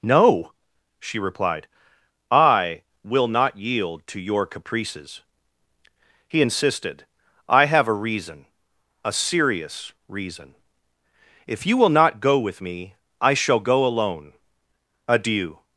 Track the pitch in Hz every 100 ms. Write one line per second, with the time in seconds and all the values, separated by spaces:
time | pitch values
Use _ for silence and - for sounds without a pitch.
0 | 113 143 233 92 80 _ _ _ _ _
1 | - 110 98 - 92 78 - _ _ _
2 | _ _ _ 131 156 110 87 80 _ _
3 | 101 131 120 117 131 101 110 123 90 80
4 | - 98 92 104 95 98 - 113 110 78
5 | 69 - _ _ _ _ _ _ _ _
6 | _ _ _ 160 123 - 143 - - -
7 | _ _ _ _ - 127 143 156 113 104
8 | 113 107 82 76 69 _ _ _ _ _
9 | 110 - - 175 143 95 76 - - _
10 | _ 98 92 80 69 _ _ _ _ _
11 | _ _ _ _ - 113 185 254 214 151
12 | 160 117 135 139 107 - 92 87 92 _
13 | _ _ 123 143 - 120 104 131 131 117
14 | 104 82 73 _ _ _ _ _ _ _
15 | - 120 113 107 87 78 _